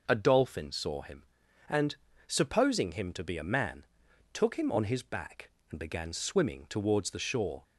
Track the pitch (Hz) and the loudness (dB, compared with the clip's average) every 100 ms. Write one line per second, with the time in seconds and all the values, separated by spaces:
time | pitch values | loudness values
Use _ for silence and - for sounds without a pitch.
0 | - 117 135 131 127 - 73 - 85 71 | 0 4 6 6 6 -2 -8 -6 -4 -6
1 | - 69 _ _ _ _ - 151 147 - | -8 -16 _ _ _ _ -2 2 2 -2
2 | _ _ - - 156 220 277 240 98 85 | _ _ -6 0 2 4 4 4 -2 -2
3 | 92 87 90 85 78 131 101 71 - _ | -6 -6 -6 -6 0 0 0 -4 -18 _
4 | _ _ _ - 233 - 302 107 104 127 | _ _ _ 0 0 2 0 0 0 -2
5 | - 101 76 - - _ _ 78 80 85 | -4 -8 -8 -16 -20 _ _ -10 -6 -6
6 | 82 85 - 202 139 67 - 110 104 104 | -6 -6 0 0 0 -2 -6 -2 2 2
7 | 98 110 - 127 95 67 _ | 0 -6 -4 -2 -2 -6 _